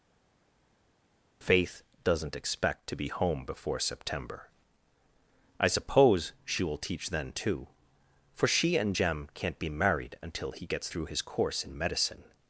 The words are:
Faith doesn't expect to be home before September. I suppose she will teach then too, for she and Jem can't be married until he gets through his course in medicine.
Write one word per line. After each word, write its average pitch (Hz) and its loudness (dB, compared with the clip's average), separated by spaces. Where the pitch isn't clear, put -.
Faith - 4
doesn't 80 0
expect - -4
to - -6
be 73 -6
home 76 -2
before - -6
September. - -8
I 92 4
suppose 110 6
she - -2
will 76 0
teach - -6
then 73 -4
too, 78 -4
for - 2
she 170 2
and 107 0
Jem 80 0
can't - -4
be 80 -6
married 76 0
until 80 -6
he - -12
gets - -4
through 80 -4
his 76 -4
course - -2
in 67 -10
medicine. - -4